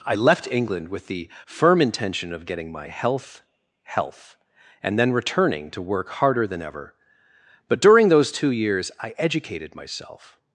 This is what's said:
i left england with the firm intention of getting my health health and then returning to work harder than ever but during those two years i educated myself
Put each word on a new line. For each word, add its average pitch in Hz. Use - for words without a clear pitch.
i 120
left 127
england 101
with 95
the 92
firm 175
intention 98
of 82
getting 82
my 76
health -
health -
and 104
then 123
returning 110
to -
work 92
harder 123
than 92
ever 73
but 123
during 214
those 151
two 143
years 104
i 113
educated 123
myself -